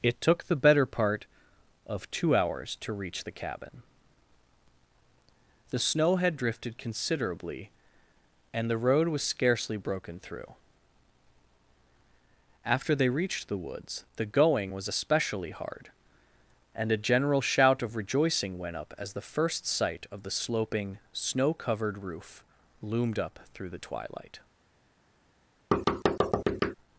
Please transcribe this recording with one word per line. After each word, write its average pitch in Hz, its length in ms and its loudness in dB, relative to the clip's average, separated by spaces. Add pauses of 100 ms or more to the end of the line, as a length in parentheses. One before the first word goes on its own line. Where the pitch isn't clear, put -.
It 120 160 2
took - 280 2
the 170 80 2
better 143 320 6
part 107 380 0 (600)
of - 240 -6
two 156 260 2
hours 82 460 0
to - 100 -6
reach 98 320 -6
the - 140 -12
cabin. - 460 -10 (1900)
The - 80 -2
snow 160 380 2
had 180 200 2
drifted 117 440 -4
considerably, 95 920 -4 (800)
and 117 160 -2
the 117 120 2
road 139 300 4
was 151 120 -2
scarcely - 560 0
broken 95 400 -6
through. - 380 -12 (2000)
After 131 300 2
they 135 140 4
reached 160 380 -2
the 98 140 -2
woods - 420 -10 (120)
the 113 100 -2
going 113 480 4
was 98 160 -6
especially 104 640 -2
hard, - 400 -10 (840)
and 110 180 0
a 110 60 4
general 135 440 4
shout 131 400 6
of 113 160 -4
rejoicing 110 600 0
went 85 200 -6
up - 200 -8
as 101 140 -8
the - 160 -8
first - 400 -2
sight 85 420 -2
of 101 140 -12
the - 80 -8
sloping, 107 680 -2 (140)
snow 135 400 0
covered 107 520 -2
roof - 420 -10 (360)
loomed 110 380 0
up 82 180 -4 (140)
through 92 180 -10
the 87 80 -10
twilight. - 640 -10 (2500)